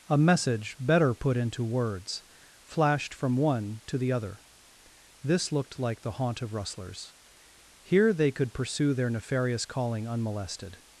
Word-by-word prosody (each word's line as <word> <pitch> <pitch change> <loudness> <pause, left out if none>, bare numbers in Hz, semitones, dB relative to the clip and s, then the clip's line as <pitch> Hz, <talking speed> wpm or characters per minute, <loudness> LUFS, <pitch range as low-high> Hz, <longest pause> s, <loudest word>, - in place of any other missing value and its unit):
A 150 - +4
message 130 - +4
better 155 0 +5
put 130 +3 0
into 120 -1 -2
words 115 -5 -3 0.4
flashed 145 -4 +1
from 130 -3 -1
one 115 -7 0
to 140 - -2
the 130 0 0
other. 105 -5 -4 0.8
This 175 +4 +1
looked 140 -2 -3
like 115 -3 -3
the 115 - -5
haunt 120 -1 -3
of 115 -3 -7
rustlers. 95 -3 -8 0.7
Here 215 +5 +5
they 155 -5 +3
could 135 -4 -2
pursue 140 +4 0
their 130 -2 0
nefarious 120 +1 -1
calling 115 -4 -3
unmolested. 110 -5 -5
125 Hz, 145 wpm, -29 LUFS, 110-140 Hz, 0.8 s, better